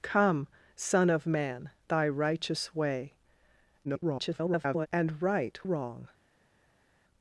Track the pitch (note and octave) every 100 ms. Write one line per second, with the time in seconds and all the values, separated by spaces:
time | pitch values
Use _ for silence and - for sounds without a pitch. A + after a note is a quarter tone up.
0 | - G#3 G3+ D#3 C#3 - _ - - F#3+
1 | F3+ D#3+ E3 D#3 C#3 B2 - _ - D#3+
2 | D3+ C#3 D3+ D#3+ - D#3 - D#3 D3+ C3
3 | C#3 _ _ _ _ _ _ _ C#3+ C#3
4 | E3+ C3 - D#3+ E3 E3+ C#3+ D#3+ D#3 F3
5 | E3 D3+ F#3 G3+ A#2 - F#3+ E3 B2 A#2+
6 | B2 _ _ _ _ _ _ _ _ _
7 | _ _